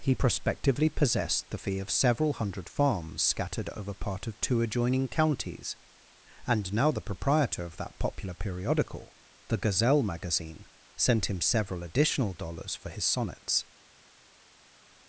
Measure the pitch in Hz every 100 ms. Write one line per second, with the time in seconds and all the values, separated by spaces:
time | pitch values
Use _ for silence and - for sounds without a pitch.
0 | 139 127 123 - - - 139 127 156 -
1 | 131 104 92 - - 101 - 95 95 -
2 | 127 117 156 - 101 98 85 - 143 98
3 | 80 82 - - 90 - - - 98 98
4 | 110 95 - - - 120 117 123 120 131
5 | 131 - 156 139 - 82 - - - -
6 | - - - - - 113 92 104 143 123
7 | - 101 - 151 131 - 87 - - -
8 | 113 - 95 90 101 92 98 156 - -
9 | 55 - - - - 113 110 95 117 147
10 | 107 85 87 - 80 78 - - - -
11 | - 113 - 92 - 117 101 90 85 -
12 | 151 - 107 90 85 85 - - 87 90
13 | - - 107 - - - - - - -
14 | - - - - - - - - - -